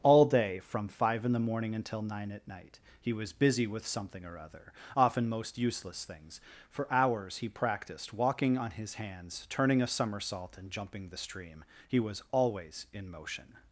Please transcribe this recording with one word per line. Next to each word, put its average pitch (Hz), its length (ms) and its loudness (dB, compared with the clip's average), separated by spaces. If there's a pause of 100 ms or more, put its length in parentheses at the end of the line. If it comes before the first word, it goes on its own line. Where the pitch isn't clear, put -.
All 147 220 12
day, 110 380 2
from 104 240 -4
five 113 380 0
in 123 60 4
the 120 80 2
morning 113 360 -2
until 110 260 -6
nine 104 300 -6
at 104 160 -14
night, 90 320 -16 (200)
he 120 140 -2
was 107 200 -6
busy 123 340 4
with 107 180 -6
something 95 400 -8
or 87 100 -12
other, 78 380 -16 (220)
often 120 320 6
most 113 300 -4
useless 110 480 -2
things. 80 340 -16 (320)
For - 180 -4
hours 120 480 2
he 117 120 -4
practiced 104 640 -4
walking 127 440 2
on 120 160 -4
his - 240 -10
hands, 92 540 -10
turning 135 320 4
a 120 60 0
somersault, 101 680 -4
and 95 140 -14
jumping 98 380 -8
the 87 100 -12
stream; 82 460 -12 (240)
he 127 100 2
was 107 240 0 (100)
always 104 600 -2
in 98 160 -10
motion. - 480 -12 (140)